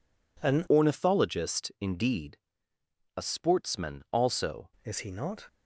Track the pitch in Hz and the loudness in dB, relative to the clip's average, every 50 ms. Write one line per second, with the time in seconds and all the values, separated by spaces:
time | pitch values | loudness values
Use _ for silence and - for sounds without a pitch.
0 | _ _ _ _ _ _ _ - - 143 135 156 - - 147 151 156 151 139 - | _ _ _ _ _ _ _ -2 0 2 2 2 4 4 6 6 6 4 2 2
1 | - 180 196 185 117 87 - 90 80 78 - - - - - _ 101 98 92 87 | 2 2 4 4 2 0 0 -4 -4 -2 -4 -6 -8 -8 -10 _ -4 -4 -2 0
2 | 110 127 123 87 73 71 - _ _ _ _ _ _ _ _ _ _ _ _ _ | 0 0 0 -2 -4 -10 -16 _ _ _ _ _ _ _ _ _ _ _ _ _
3 | _ _ _ - - - - - - 160 180 180 - - - - 87 76 71 69 | _ _ _ -8 -6 -6 -8 -2 2 2 2 2 0 -4 -6 -4 -6 -6 -6 -10
4 | - _ - - 127 127 - - - 80 - - - - _ _ _ 110 107 - | -10 _ 0 2 2 2 0 -2 -4 -4 -4 -8 -14 -18 _ _ _ -8 -8 -8
5 | - 104 90 98 123 175 220 - - - _ _ _ | -8 -8 -8 -6 -8 -8 -8 -10 -14 -20 _ _ _